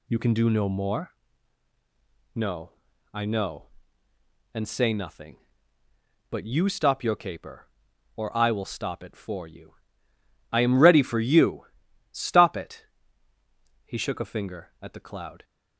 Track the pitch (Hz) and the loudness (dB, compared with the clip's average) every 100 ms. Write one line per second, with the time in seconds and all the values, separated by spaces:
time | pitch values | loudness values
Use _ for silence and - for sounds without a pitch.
0 | _ 117 120 110 113 107 101 98 98 117 | _ 0 2 2 2 2 0 -2 -2 -4
1 | 175 _ _ _ _ _ _ _ _ _ | -6 _ _ _ _ _ _ _ _ _
2 | _ _ _ 120 107 85 82 _ _ _ | _ _ _ -4 -4 -4 -10 _ _ _
3 | _ 104 104 110 95 76 - - _ _ | _ -6 -2 -2 -2 -6 -18 -20 _ _
4 | _ _ _ _ _ 113 104 - 120 107 | _ _ _ _ _ -8 -8 -2 -2 -2
5 | 87 - 78 - _ _ _ _ _ _ | -8 -12 -20 -20 _ _ _ _ _ _
6 | _ _ _ 107 101 135 190 - 147 135 | _ _ _ -8 -2 0 0 2 0 2
7 | 117 107 98 82 80 65 - _ _ _ | -2 -2 -6 -10 -14 -18 -20 _ _ _
8 | _ - 107 117 117 104 95 - 98 87 | _ -8 -6 0 0 0 -6 -8 -8 -8
9 | 90 - - 98 82 82 82 _ _ _ | -14 -16 -8 -8 -8 -16 -20 _ _ _
10 | _ _ _ _ _ 117 123 127 160 160 | _ _ _ _ _ 0 2 8 8 8
11 | 127 113 117 160 117 78 - _ _ _ | 2 -2 4 4 4 0 -20 _ _ _
12 | _ - - 175 175 - 82 - _ _ | _ -12 2 6 6 2 -10 -16 _ _
13 | _ _ _ _ _ _ _ _ _ 117 | _ _ _ _ _ _ _ _ _ -6
14 | - 127 113 113 98 87 - _ 98 101 | -6 -6 -6 -6 -6 -10 -16 _ -16 -16
15 | - 98 82 82 - _ _ | -12 -12 -12 -14 -20 _ _